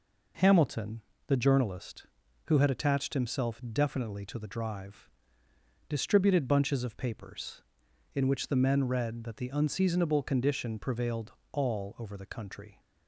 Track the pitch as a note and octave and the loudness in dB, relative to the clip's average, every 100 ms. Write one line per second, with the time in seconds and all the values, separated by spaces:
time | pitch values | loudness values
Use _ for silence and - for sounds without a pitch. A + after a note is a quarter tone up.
0 | _ _ _ - G3 F#3+ C#3+ - G#2 A2 | _ _ _ 2 6 6 4 0 -6 -10
1 | _ _ _ C3+ B2+ C#3 A2+ F2+ - - | _ _ _ 2 4 4 2 -4 -12 -18
2 | - _ _ _ - D3+ C#3 C3 D3 C#3 | -20 _ _ _ 0 4 4 2 0 0
3 | - C3+ B2 - A#2+ A2+ B2 A2+ D3 C#3 | -2 -2 -2 -2 -4 -4 -4 0 0 -2
4 | A2+ G2+ G2+ A#2 G#2 A#2 A2+ G2+ G2 - | -4 -6 -8 -8 -8 -6 -6 -6 -12 -16
5 | _ _ _ _ _ _ _ _ _ D3 | _ _ _ _ _ _ _ _ _ -6
6 | - G3+ G3 F3+ B2+ C#3+ C#3 C3+ A#2+ - | 4 4 6 2 4 2 2 -2 -4 -4
7 | B2+ A2 F#2+ - - - _ _ _ _ | -6 -6 -12 -12 -14 -16 _ _ _ _
8 | _ - C3 C#3 - C3 C3 C#3 C3 B2+ | _ -2 0 0 0 2 4 2 2 0
9 | A#2 A#2 A#2 A2 B2+ C#3+ D3+ - F#3+ F3 | -2 -6 -8 -8 -4 0 0 2 2 2
10 | E3 D3 - C3+ C3+ C#3 A#2 A2 - A#2 | 2 0 2 2 2 -2 -6 -6 -4 -2
11 | A#2+ A#2 G#2+ - _ - C3+ G#2+ G2 - | -2 -4 -8 -16 _ -4 -2 -2 -6 -10
12 | G#2+ G2+ G2 - G2+ - G2+ - _ _ | -10 -10 -10 -10 -10 -12 -16 -20 _ _